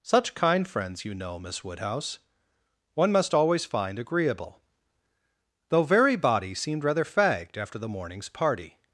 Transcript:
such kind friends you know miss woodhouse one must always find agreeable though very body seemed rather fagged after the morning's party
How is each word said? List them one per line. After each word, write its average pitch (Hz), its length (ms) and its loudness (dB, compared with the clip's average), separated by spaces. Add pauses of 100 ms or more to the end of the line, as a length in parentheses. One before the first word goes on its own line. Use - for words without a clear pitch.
such - 320 2
kind 180 320 2
friends 92 380 -6
you 107 100 -6
know 90 240 -8
miss 87 240 -10
woodhouse 104 560 -6 (760)
one 185 180 2
must 190 220 2
always 160 300 4
find 101 340 -4
agreeable 123 600 -4 (1080)
though 165 140 4
very 233 320 4
body 110 380 0
seemed 151 300 -4
rather 151 220 0
fagged 139 520 0
after 104 220 -8
the 110 100 -8
morning's 95 400 -10
party - 520 -4 (140)